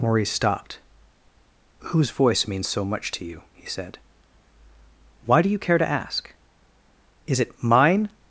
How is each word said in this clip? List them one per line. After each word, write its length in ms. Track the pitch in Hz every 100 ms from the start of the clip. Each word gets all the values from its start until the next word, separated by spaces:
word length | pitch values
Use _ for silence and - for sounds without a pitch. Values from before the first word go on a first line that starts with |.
Maurice 300 | 113 113 104
stopped. 480 | - 110 98 - - _ - _ _ _ _ _ _ _ _
"Whose 300 | - 160 143
voice 380 | - 131 107 -
means 200 | 95 92
so 160 | -
much 260 | 98 104 -
to 140 | -
you?" 180 | 85 80 -
he 120 | -
said. 340 | - - 90 - _ _ _ _ _ _ - - - _ - _
"Why 160 | 104 131
do 80 | 190
you 100 | 202
care 180 | - 170
to 100 | 160
ask?"" 460 | 139 92 - - - _ _ _ _ _ _ _ _ -
Is 120 | 127
it 240 | 120 -
mine 460 | 117 120 147 196 214 _ _